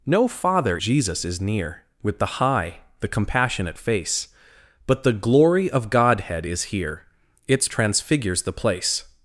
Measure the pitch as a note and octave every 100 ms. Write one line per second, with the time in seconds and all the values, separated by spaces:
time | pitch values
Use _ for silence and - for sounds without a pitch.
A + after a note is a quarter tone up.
0 | - F#3 B3 - F3+ F#3 A#2 F2 G#2 C#3+
1 | G#2 D#2 F2 F2 G2 G#2+ D#2+ - _ _
2 | G2+ - G2 - C3 B2+ E2+ - _ _
3 | - - G#2 B2+ B2 - F2+ - - G#2+
4 | D#2+ - - _ _ - _ _ - C3
5 | C3 G#2+ A#2 C3+ D#3+ F#3 F#3 C3 A2 A#2+
6 | A#2+ A2 - E2 E2+ F2 - G2+ D#2+ D2+
7 | _ _ _ _ - C3 - - G#2+ G2+
8 | - D3+ G2+ F2+ - - A#2 F2 - -
9 | - _